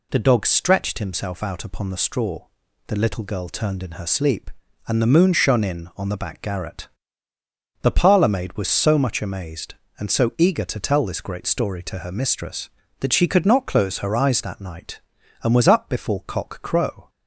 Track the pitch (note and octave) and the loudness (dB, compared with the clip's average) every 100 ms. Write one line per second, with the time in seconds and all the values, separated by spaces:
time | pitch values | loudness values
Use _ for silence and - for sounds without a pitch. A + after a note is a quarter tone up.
0 | _ B2 C3 B2 - - - F#3 - - | _ 2 4 4 2 -2 2 2 0 -6
1 | G2 F2 F#2+ F2+ G2+ F2+ G2 - G2 F#2 | -6 -4 -6 -6 -6 -6 -6 -4 -4 -4
2 | - - A2 A2+ _ _ _ _ - G2+ | -4 -2 -2 -4 _ _ _ _ -6 0
3 | A2 - G2 F#2+ F2 - G#2 F#2+ F2+ E2 | 0 -2 -6 -6 -6 -4 -4 -4 -6 -8
4 | F2 - D3 A2+ - - _ _ - A2+ | -4 0 0 0 -4 -12 _ _ -2 0
5 | A2+ D3 F#3 F3 - A#2+ G2+ E2+ E2+ - | 4 6 6 4 2 2 0 -4 -10 -8
6 | G2 G2+ E2+ - G#2 G2+ D#2 - - _ | -6 -4 -6 -8 -6 -4 -6 -10 -20 _
7 | _ _ _ _ _ _ _ _ A#2+ - | _ _ _ _ _ _ _ _ 4 6
8 | F3+ G3+ C3+ F#2+ F2+ - F#2+ - D#3 D3+ | 6 6 4 0 -4 -6 -2 0 2 4
9 | B2+ - G2+ G2 E2+ D#2+ - - _ - | 2 -2 -4 -6 -8 -10 -14 -18 _ -10
10 | G#2 - A#2+ - F3+ D3+ F#2 G#2+ - D3 | -4 0 0 4 2 2 -6 -6 0 0
11 | G2+ E2+ - F2+ - - G#2+ F2+ - F#2 | 0 -6 -8 -8 -6 -2 -2 -4 -8 -8
12 | E2+ F#2+ C3+ - E2 - - _ _ _ | -6 -4 -4 -4 -6 -10 -14 _ _ _
13 | - - E3+ F3+ F3+ B3+ - B2 G2 - | -2 2 2 2 4 2 2 0 2 -2
14 | G2+ A2 C#3 B2 F#2+ E2+ F#2+ E2 - - | -2 0 2 0 -4 -10 -12 -12 -14 -18
15 | _ _ _ _ A#2 B2 A#2+ A3 _ A#2+ | _ _ _ _ 2 4 6 4 _ -6
16 | - G2 - - - - - E3+ C#3 - | -4 -6 -4 -6 -6 -12 -2 -2 -2 -6
17 | - _ | -20 _